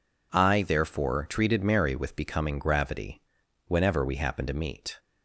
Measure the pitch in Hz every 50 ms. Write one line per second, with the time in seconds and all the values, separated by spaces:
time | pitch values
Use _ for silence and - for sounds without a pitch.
0 | _ _ _ _ _ _ - 90 92 98 101 104 95 78 80 76 80 - - -
1 | 71 65 64 71 73 - - 113 110 107 117 104 95 104 110 107 82 71 65 64
2 | 67 - - - 78 - - 80 76 76 71 71 - 78 73 73 71 - 69 -
3 | 52 50 - _ _ _ _ _ _ _ _ _ _ _ 87 85 90 98 82 76
4 | 67 67 67 71 76 65 - - 67 64 69 73 82 71 - - _ - - -
5 | _ _ _ _